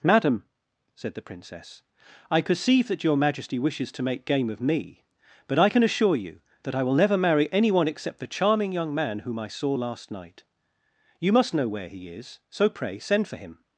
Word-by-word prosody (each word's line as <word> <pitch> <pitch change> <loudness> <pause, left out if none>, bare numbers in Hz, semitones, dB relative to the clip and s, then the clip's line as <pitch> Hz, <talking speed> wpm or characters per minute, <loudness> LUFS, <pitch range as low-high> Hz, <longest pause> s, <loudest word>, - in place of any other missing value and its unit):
"Madam," 155 - +4 0.5
said - - -8
the - - -11
princess, - - -16 0.5
"I 160 0 +4
perceive 240 +10 +3
that - - -4
your 155 -3 +3
Majesty 145 -3 -1
wishes 140 -2 -3
to 130 - -7
make 125 0 -4
game 135 -5 0
of 110 -1 -8
me, 150 +4 -3 0.4
but 135 +4 0
I 200 - +7
can 240 +3 +4
assure 215 -4 +3
you 95 - -8 0.2
that 135 - -6
I 130 - -1
will 130 +1 +1
never 200 +6 +4
marry 160 -5 +3
anyone 190 -5 +3
except 155 - -6
the 130 - -10
charming 205 - +1
young 165 -5 -4
man 150 -10 -2
whom 115 +1 -7
I 110 -1 -6
saw 140 +6 -3
last 120 -3 -5
night. 90 -4 -14 0.7
You 190 +5 +1
must 250 -3 +4
know 140 -6 0
where 105 -5 -7
he 90 0 -14
is, 110 +9 -15
so 205 +1 +2
pray - - -8
send 205 0 +1
for - - -11
him." 80 - -16
150 Hz, 205 wpm, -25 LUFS, 120-190 Hz, 0.7 s, I